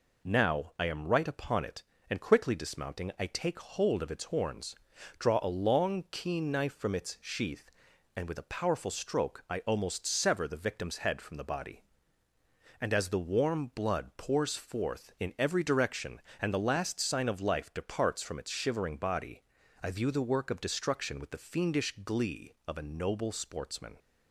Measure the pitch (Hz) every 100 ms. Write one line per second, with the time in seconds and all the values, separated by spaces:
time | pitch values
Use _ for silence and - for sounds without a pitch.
0 | _ _ 95 113 98 76 80 - 85 76
1 | 76 127 160 - - 110 67 - _ _
2 | _ 104 - 226 139 92 78 - 69 78
3 | 90 - 95 - 170 - - - 202 107
4 | - - - 165 85 64 - - _ -
5 | - - 123 110 90 90 104 135 185 196
6 | - - 175 170 156 139 143 - 104 92
7 | - - - - 101 71 - _ - _
8 | _ - 87 - - - 175 156 101 -
9 | - 139 71 - - 90 - 107 92 -
10 | - - 196 110 78 85 101 - 87 -
11 | 104 76 - 76 - - - - _ _
12 | _ _ _ _ _ _ - - 110 104
13 | 92 95 85 104 147 160 135 - 107 85
14 | 62 - - 143 147 - - 120 82 62
15 | - _ 90 - 139 180 151 135 123 -
16 | 73 - - - 104 98 107 147 185 -
17 | - 135 127 92 101 78 - - - -
18 | 110 - - 76 - - 139 113 87 76
19 | 92 87 62 57 _ _ _ _ 92 92
20 | 127 139 120 131 - 104 95 - - 135
21 | - 71 71 151 - 160 175 147 - -
22 | 98 113 110 67 - _ - 82 76 80
23 | 90 104 113 - - 80 69 - 55 -
24 | _ _ _